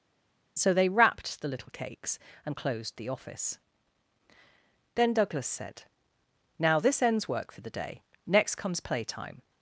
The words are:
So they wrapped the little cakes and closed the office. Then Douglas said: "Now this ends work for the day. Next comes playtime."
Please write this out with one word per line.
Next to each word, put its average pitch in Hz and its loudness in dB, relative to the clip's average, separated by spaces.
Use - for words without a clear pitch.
So 190 2
they 185 4
wrapped - 4
the - -6
little 131 -8
cakes - -8
and 147 -6
closed 113 -4
the 113 -8
office. - -6
Then 233 4
Douglas 202 0
said: - -8
"Now 160 4
this 262 2
ends 226 2
work 117 -4
for - -16
the 113 -12
day. - -8
Next 196 4
comes 180 -4
playtime." 117 -6